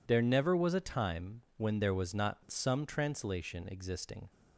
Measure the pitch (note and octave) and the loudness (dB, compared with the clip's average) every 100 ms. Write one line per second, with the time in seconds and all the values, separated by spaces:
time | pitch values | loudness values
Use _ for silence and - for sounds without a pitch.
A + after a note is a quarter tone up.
0 | - A#2 A#2+ C3 D3+ F3+ F3 F#3 - - | 4 4 6 4 4 4 4 0 -2 -2
1 | G2 E2 F2+ A#2 _ - A2 G#2+ G2+ F#2 | 0 -2 -6 -12 _ -2 0 2 2 2
2 | F2+ G#2 G#2 - - - C3+ B2+ D3 - | 0 0 -2 -2 -10 -4 0 0 -2 -2
3 | D3 C#3+ G#2+ F#2 - F2 F#2 F#2 F#2 F2+ | -2 -2 -4 -4 -4 -8 -8 -8 -6 -6
4 | - - F#2+ _ _ | -6 -12 -14 _ _